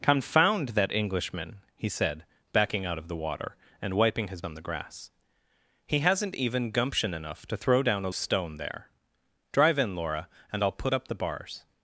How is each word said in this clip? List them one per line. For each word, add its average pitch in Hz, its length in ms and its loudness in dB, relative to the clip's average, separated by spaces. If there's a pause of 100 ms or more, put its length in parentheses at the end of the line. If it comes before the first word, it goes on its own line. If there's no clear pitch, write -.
"Confound 160 680 4
that 101 220 2
Englishman," 95 680 -2 (140)
he - 120 -4
said, 80 380 -2 (280)
backing 104 320 2
out 87 120 -2
of 80 100 -8
the 82 80 -4
water, 78 400 -4 (260)
and 98 120 -2
wiping 110 360 4
his 90 140 -8
on 82 100 -6
the 78 80 -10
grass. - 500 -8 (760)
"He 147 120 2
hasn't 185 360 0
even 123 360 0
gumption 120 420 0
enough 78 340 -8
to 107 100 -2
throw 127 260 4
down 104 220 0
a 95 80 0
stone 85 440 -2
there. - 320 -8 (600)
Drive 147 260 4
in, 107 180 0
Laura, 80 320 -2 (240)
and 101 100 0
I'll 98 100 4
put 131 220 -2
up 127 140 -4
the 113 80 -4
bars." - 480 -6 (200)